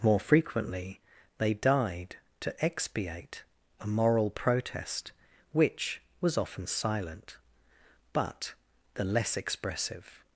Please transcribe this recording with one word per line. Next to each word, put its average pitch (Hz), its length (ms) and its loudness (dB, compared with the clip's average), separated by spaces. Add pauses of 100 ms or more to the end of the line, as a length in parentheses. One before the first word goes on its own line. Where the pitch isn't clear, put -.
More 107 180 6
frequently 95 800 2 (360)
they 110 160 2
died 104 600 2 (240)
to - 240 -4
expiate 87 800 -6 (360)
a - 80 -8
moral 110 420 4
protest, - 840 -4 (400)
which - 500 0 (180)
was 170 180 0
often 92 300 -4
silent, 98 720 -4 (760)
but - 400 -4 (420)
the - 80 -2
less 104 340 0
expressive. - 880 -8 (120)